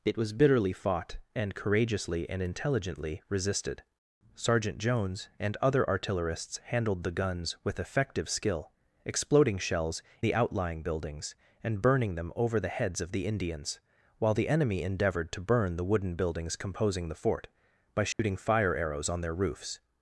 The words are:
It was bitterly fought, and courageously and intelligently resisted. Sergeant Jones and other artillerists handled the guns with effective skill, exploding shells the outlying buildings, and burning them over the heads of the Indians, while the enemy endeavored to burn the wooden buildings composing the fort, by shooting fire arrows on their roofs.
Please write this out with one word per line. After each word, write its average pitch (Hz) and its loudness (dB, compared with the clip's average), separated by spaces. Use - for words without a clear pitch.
It 107 0
was 107 -2
bitterly 117 6
fought, - -2
and 101 -2
courageously 104 0
and 95 -4
intelligently 90 -2
resisted. 95 -2
Sergeant 107 0
Jones 101 -2
and 104 -2
other 131 2
artillerists 87 -2
handled 107 -2
the 92 0
guns 87 -2
with - -2
effective 98 -2
skill, - -2
exploding 123 4
shells 82 -2
the 113 2
outlying 87 0
buildings, 78 -6
and 107 -2
burning 123 4
them 85 -6
over 113 2
the 90 -4
heads 95 -4
of 87 -4
the 95 -2
Indians, 87 -4
while 110 4
the 110 2
enemy 117 2
endeavored 90 0
to 104 -8
burn 95 2
the 87 -2
wooden 98 0
buildings 82 -2
composing 92 -2
the 76 -6
fort, - -2
by 104 0
shooting 101 0
fire 107 2
arrows 76 -2
on 87 -2
their 82 -4
roofs. - -2